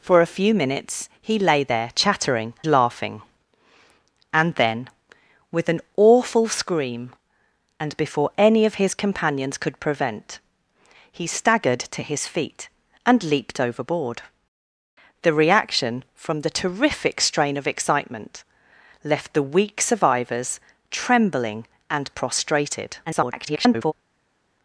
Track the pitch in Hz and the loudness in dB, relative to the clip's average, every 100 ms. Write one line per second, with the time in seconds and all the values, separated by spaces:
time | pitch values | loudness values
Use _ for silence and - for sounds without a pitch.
0 | - 180 170 - 202 214 131 139 - - | 6 4 4 0 2 2 0 -4 -8 -12
1 | - _ - 220 185 147 135 117 117 - | -12 _ -4 0 2 2 0 -2 -2 0
2 | 202 190 - 120 110 - 156 139 120 - | 0 0 0 -2 -4 -6 2 4 4 0
3 | 104 107 - _ _ _ _ _ _ _ | -10 -10 -18 _ _ _ _ _ _ _
4 | _ _ _ 160 165 160 113 113 131 _ | _ _ _ 0 2 2 0 0 -10 _
5 | _ - _ _ _ 165 170 165 _ - | _ -20 _ _ _ -4 -2 -4 _ 6
6 | 214 247 240 233 226 - - 170 131 117 | 8 8 4 0 0 -2 -4 -4 -4 -8
7 | 123 - _ _ _ _ _ _ 151 - | -12 -18 _ _ _ _ _ _ -8 -4
8 | 151 - 147 - 214 220 214 - 190 - | -4 0 -2 4 4 6 2 2 -2 0
9 | 202 190 160 139 135 - 156 135 156 139 | -4 -2 -2 -2 -6 -6 -8 -4 -6 -2
10 | 131 104 - - _ _ _ _ _ - | -4 -6 -14 -20 _ _ _ _ _ -20
11 | _ - 160 - - 226 139 123 - - | _ -10 -8 0 2 2 2 -2 -4 -10
12 | 127 143 - 180 139 - - _ _ _ | -6 -6 -4 -6 -6 -10 -20 _ _ _
13 | - 254 165 143 110 - 123 117 123 170 | 2 2 2 -2 -2 -4 -4 -4 -6 -4
14 | 127 117 - _ _ _ _ _ _ _ | -4 -10 -16 _ _ _ _ _ _ _
15 | _ _ 170 151 156 208 - - 123 123 | _ _ 0 4 4 4 2 -4 -4 -6
16 | - _ - 156 233 - 185 185 285 - | -10 _ -6 -4 -4 -4 -6 0 -2 0
17 | - - - - 143 139 139 - - 143 | -4 -2 -2 0 0 -2 -4 -4 0 -2
18 | - 117 104 - _ _ _ _ _ _ | -2 -14 -14 -20 _ _ _ _ _ _
19 | 147 147 - 156 139 165 208 - - 226 | -4 -4 0 -2 0 0 0 -2 -2 2
20 | 156 123 120 120 127 - _ _ _ - | 2 2 -2 -6 -6 -10 _ _ _ -10
21 | - 247 214 143 117 107 117 _ _ 147 | 2 2 4 0 -4 -6 -14 _ _ -6
22 | 139 - 127 - - 151 147 - 104 - | -6 -6 -4 -4 0 -2 -2 -6 -10 -12
23 | - 160 127 127 - 151 247 226 160 - | -6 -2 -2 -4 -6 0 2 2 -2 -6
24 | _ _ _ _ _ _ | _ _ _ _ _ _